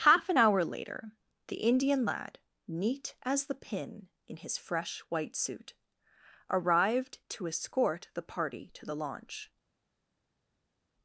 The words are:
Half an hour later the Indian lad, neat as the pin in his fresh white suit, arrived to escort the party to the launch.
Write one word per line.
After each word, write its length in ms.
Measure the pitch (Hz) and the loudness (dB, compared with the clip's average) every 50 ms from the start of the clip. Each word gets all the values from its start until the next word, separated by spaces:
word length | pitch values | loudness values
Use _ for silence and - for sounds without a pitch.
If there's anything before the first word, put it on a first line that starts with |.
Half 280 | - 302 320 349 - - | 8 6 6 6 4 2
an 100 | 339 | 4
hour 260 | 277 233 214 202 190 | 6 6 6 6 4
later 480 | 170 156 135 - - - - - - 214 - _ _ _ _ _ _ - | 2 0 -2 -6 -8 -8 -10 -10 -10 -14 -18 _ _ _ _ _ _ -8
the 80 | - | -6
Indian 480 | - - 233 247 254 269 277 285 269 247 | 0 2 4 4 4 4 4 2 2 2
lad, 360 | 202 - 67 - - - - _ _ _ _ _ | 0 -2 -4 -6 -10 -12 -16 _ _ _ _ _
neat 480 | - 165 165 190 226 269 277 - - - _ - | -6 -4 0 0 0 -2 -2 -6 -14 -16 _ -4
as 220 | 254 277 269 - | -2 -2 -2 -2
the 100 | - 277 | -4 -8
pin 540 | - - - 220 175 143 - - - 185 _ _ _ _ | -8 -6 -6 -6 -6 -6 -8 -10 -14 -16 _ _ _ _
in 80 | - - | -14 -14
his 220 | 160 - - - | -12 -8 -8 -8
fresh 420 | - - - 175 165 175 - - - - | -8 -6 -2 -2 -2 -2 -4 -10 -12 -8
white 300 | _ 175 160 156 - - | _ -4 -2 -2 -4 -4
suit, 380 | - - - 120 - - - - _ _ _ _ _ _ _ _ _ - - - - _ - | -6 -6 -4 -6 -10 -12 -18 -20 _ _ _ _ _ _ _ _ _ -20 -20 -20 -20 _ 0
arrived 720 | - 185 170 180 170 170 185 214 240 254 262 - - - _ _ | 0 0 4 4 4 4 4 4 2 0 -2 -4 -14 -20 _ _
to 180 | - - 208 | -8 -6 -6
escort 640 | 165 156 - - - - 262 254 180 156 165 - - _ | -4 -4 -6 -8 -4 0 2 2 2 2 -2 -8 -10 _
the 80 | - | -10
party 500 | - - - 185 160 143 - - - - - | -10 -6 -4 -2 -2 -2 -2 -8 -12 -14 -16
to 120 | - - | -12 -8
the 80 | - 151 | -6 -6
launch. 600 | 151 156 143 120 - - - - - - _ _ _ _ _ _ _ _ _ _ _ _ _ _ _ _ _ _ _ _ _ _ _ _ _ _ _ _ _ _ _ | -4 -4 -6 -6 -10 -12 -14 -14 -14 -14 _ _ _ _ _ _ _ _ _ _ _ _ _ _ _ _ _ _ _ _ _ _ _ _ _ _ _ _ _ _ _